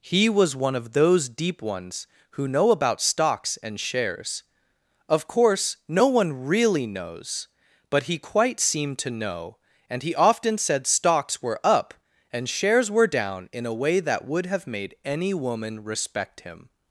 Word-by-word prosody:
He 195 Hz, +5 st, +3 dB
was 200 Hz, -9 st, +3 dB
one 135 Hz, 0 st, -1 dB
of 115 Hz, -2 st, -7 dB
those 160 Hz, -1 st, +4 dB
deep 165 Hz, +9 st, -5 dB
ones 95 Hz, -5 st, -7 dB, 0.2 s
who 140 Hz, -1 st, -5 dB
know 145 Hz, -, +4 dB
about 225 Hz, -, +1 dB
stocks -, -, +1 dB
and -, -, -10 dB
shares. -, -, -3 dB, 0.6 s
Of 155 Hz, 0 st, +1 dB
course 215 Hz, -5 st, +3 dB
no 190 Hz, +11 st, +4 dB
one 180 Hz, -, +1 dB
really 185 Hz, -, +2 dB
knows, 90 Hz, -5 st, -8 dB, 0.4 s
but 145 Hz, 0 st, +2 dB
he 170 Hz, -1 st, -3 dB
quite 220 Hz, -, 0 dB
seemed 145 Hz, -3 st, +1 dB
to 130 Hz, -, -3 dB
know, 105 Hz, -8 st, -8 dB, 0.3 s
and 125 Hz, 0 st, -6 dB
he 165 Hz, +4 st, -4 dB
often 225 Hz, 0 st, +4 dB
said 135 Hz, -10 st, 0 dB
stocks -, -, +3 dB
were -, -, -4 dB
up -, -, +3 dB, 0.4 s
and 120 Hz, +1 st, -4 dB
shares 220 Hz, -, +3 dB
were 230 Hz, +2 st, +5 dB
down 95 Hz, -, -4 dB
in 120 Hz, 0 st, -8 dB
a 115 Hz, -, -4 dB
way 150 Hz, +11 st, +1 dB
that 160 Hz, -6 st, -2 dB
would 170 Hz, +7 st, -3 dB
have 195 Hz, -1 st, -4 dB
made 100 Hz, -6 st, -8 dB
any 165 Hz, +8 st, -2 dB
woman 110 Hz, -, -6 dB
respect 110 Hz, +1 st, -5 dB
him. -, -, -17 dB
145 Hz, 165 wpm, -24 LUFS, 120-195 Hz, 0.6 s, were